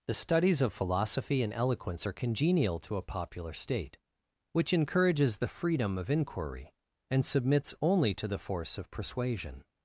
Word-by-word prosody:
The - - 0
studies 165 -1 +4
of 125 -5 +2
philosophy 110 +8 0
and 105 - -3
eloquence 115 -6 -2
are 100 - -2
congenial 120 - +1
to - - -6
a - - -4
popular 85 -2 -8
state, - - -4 0.5
which 165 +3 +2
encourages 155 - +3
the - - -2
freedom 160 - -1
of 95 +7 -6
inquiry, 80 - -3 0.4
and 130 0 +3
submits 140 +2 +4
only 165 - +3
to 110 - -2
the 100 -1 -3
force 85 -4 -4
of - - -10
persuasion. 90 - -4
125 Hz, 160 wpm, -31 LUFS, 95-150 Hz, 0.5 s, studies